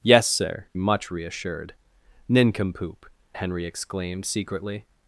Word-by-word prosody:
"Yes, 120 0 +10
sir," - - +1
much 100 +2 +1
reassured. 85 -1 -7 0.5
"Nincompoop!" 110 -7 +2 0.3
Henry 90 -2 -4
exclaimed 90 +2 -6
secretly. 100 0 -4
95 Hz, 95 wpm, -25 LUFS, 90-105 Hz, 0.5 s, Yes